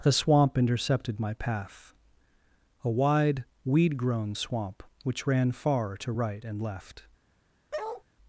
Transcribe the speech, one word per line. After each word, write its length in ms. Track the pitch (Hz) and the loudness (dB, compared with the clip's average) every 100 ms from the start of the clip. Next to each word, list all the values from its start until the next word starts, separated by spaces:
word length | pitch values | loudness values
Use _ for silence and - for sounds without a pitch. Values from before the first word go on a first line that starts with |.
The 80 | 143 | 2
swamp 460 | 127 - 147 139 135 | 2 4 4 6 4
intercepted 600 | 123 120 - 131 - 104 | 2 2 0 -2 -2 -6
my 160 | 107 | -6
path. 580 | 107 - 107 95 - - _ _ _ _ _ _ _ _ _ | -4 -6 -6 -8 -18 -20 _ _ _ _ _ _ _ _ _
A 60 | 120 | -4
wide, 560 | 113 139 147 147 139 - _ 131 | 2 4 4 2 0 -6 _ 0
weed 320 | 147 170 135 | 4 4 2
grown 360 | 127 117 104 | -2 -2 -4
swamp, 520 | 101 - 117 98 - - _ | -6 -6 -4 -6 -10 -20 _
which 240 | 131 - - | -6 -4 0
ran 240 | 131 127 | 2 2
far 460 | 117 151 135 104 98 | 0 0 0 -2 -6
to 160 | - | -6
right 340 | 113 113 104 | -4 -4 -6
and 160 | 117 104 | -8 -6
left. 460 | 110 95 - - - _ _ _ _ _ _ 587 440 480 _ _ | -6 -8 -12 -20 -20 _ _ _ _ _ _ -8 -8 -12 _ _